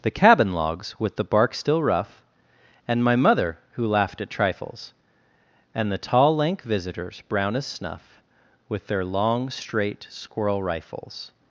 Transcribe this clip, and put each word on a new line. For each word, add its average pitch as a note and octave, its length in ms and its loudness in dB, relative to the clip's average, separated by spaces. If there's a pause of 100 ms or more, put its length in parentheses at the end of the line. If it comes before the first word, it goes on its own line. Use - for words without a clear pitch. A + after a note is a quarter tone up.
The A2 80 0
cabin D#3 420 6
logs, E2 460 -4
with G#2+ 160 -2
the A2 80 -2
bark A2 300 2
still D#3+ 300 -2
rough, G2+ 380 -2 (680)
And A#2+ 160 0
my A#2+ 120 4
mother A#2+ 440 2 (120)
who A#2 160 -4
laughed G#2 340 0
at G2 80 -8
trifles, - 640 -4 (840)
And G#2+ 160 0
the G2 60 0
tall, C#3 380 4
lank D#3 280 -2
visitors, F2+ 680 -4
brown G2+ 260 0
as C#3 100 -4
snuff, F2 360 -10 (680)
With G#2 200 -6
their F#2+ 180 -2
long, A2 440 0
straight - 600 -4
squirrel G2+ 540 -4
rifles. - 680 -8 (180)